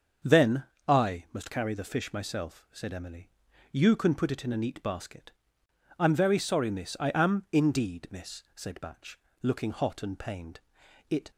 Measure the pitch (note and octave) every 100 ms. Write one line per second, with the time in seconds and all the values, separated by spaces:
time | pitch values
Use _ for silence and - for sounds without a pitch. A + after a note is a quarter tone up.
0 | _ _ C3 D#3+ A#2+ C3 - _ - C#3
1 | G#2+ F2 - G#2 - C3 A2 G#2 F#2 C3
2 | - G#2 G#2 G#2+ E2 - _ - A2 F#2
3 | F2 E2+ - _ _ _ _ C3+ F#3+ G#3+
4 | F3+ C#3+ D3+ C#3+ B2+ A#2 A2+ - G#2+ F#2
5 | - - - _ _ _ _ _ _ -
6 | E3 D3+ F#3+ G3+ - E3+ A#2 G2 E2+ -
7 | C#3+ - F3 G3+ - D#3 D3+ C#3 G#2 F2
8 | - F#2 - - _ - G2+ F2 E2 D2
9 | - - _ _ B2 B2 A2 - B2 -
10 | G2+ F#2+ - F#2+ E2 E2+ _ _ - -
11 | _ D3+ -